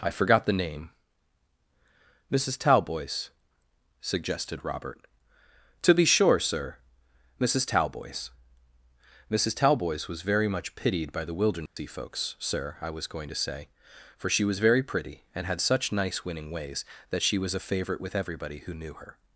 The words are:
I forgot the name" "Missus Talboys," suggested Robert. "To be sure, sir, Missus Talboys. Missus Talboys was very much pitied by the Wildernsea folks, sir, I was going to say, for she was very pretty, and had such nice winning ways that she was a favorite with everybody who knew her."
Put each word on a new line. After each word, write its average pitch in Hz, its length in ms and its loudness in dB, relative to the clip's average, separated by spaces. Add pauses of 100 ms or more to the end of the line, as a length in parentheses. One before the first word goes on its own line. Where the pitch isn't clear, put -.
I 87 60 2
forgot 107 380 4
the 98 140 2
name" 78 280 -6 (1400)
"Missus 135 260 0
Talboys," 80 720 2 (720)
suggested 82 640 -4
Robert. 71 400 -6 (800)
"To 175 100 10
be 170 120 6
sure, 147 340 6
sir, 78 380 -4 (600)
Missus 127 300 0
Talboys. 73 640 0 (960)
Missus 107 240 0
Talboys 101 540 2
was 82 160 -8
very 104 240 2
much 95 260 -4
pitied 90 380 -2
by 82 120 -4
the 82 120 -6
Wildernsea 85 520 -2
folks, - 520 -8
sir, 73 420 -4
I 82 80 -6
was 78 160 -8
going 76 240 -8
to 71 80 -10
say, 73 320 -6 (500)
for 95 120 -4
she 104 160 2
was 101 140 0
very 117 240 6
pretty, 76 420 -6 (100)
and 90 100 -4
had 87 160 -2
such - 320 0
nice 95 320 -2
winning 80 280 -6
ways 73 340 -6 (240)
that 92 140 -2
she - 160 2
was 92 160 -2
a 95 40 -2
favorite 92 420 -2
with 90 140 -8
everybody 76 440 -4
who 80 160 -10
knew 78 180 -10
her." - 240 -16 (200)